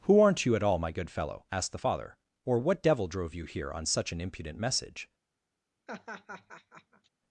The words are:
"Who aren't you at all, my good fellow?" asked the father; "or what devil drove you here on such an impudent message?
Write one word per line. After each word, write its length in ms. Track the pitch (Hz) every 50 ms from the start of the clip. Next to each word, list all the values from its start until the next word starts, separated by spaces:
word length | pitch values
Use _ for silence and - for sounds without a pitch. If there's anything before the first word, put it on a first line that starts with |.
| -
"Who 140 | - 196 208
aren't 260 | 214 202 175 - -
you 80 | 127 113
at 80 | 104 104
all, 160 | 104 92 82
my 120 | 82 82
good 200 | 80 92 87 78
fellow?" 340 | - - 78 73 50 50 - _
asked 220 | 98 92 - - -
the 40 |
father; 420 | - - 127 95 71 53 50 - _ _ _ _ _ _
"or 140 | 131 123 117
what 240 | 127 165 196 - -
devil 240 | 160 156 120 98
drove 260 | 82 92 95 87 82 80
you 120 | 85 80
here 260 | - - 90 76 69
on 140 | 76 82 80
such 240 | - - 113 110 -
an 100 | - 85
impudent 380 | 87 92 - - 82 80 76 82
message? 500 | 107 127 127 - - - - - - _ _ _ _ _ _ _ _ _ _ _ _ _ _ _ _ - 233 - _ - 214 190 _ - 202 - _ _ - - _ _ - 208 _ _ _ 202 _ _ _ _ _ _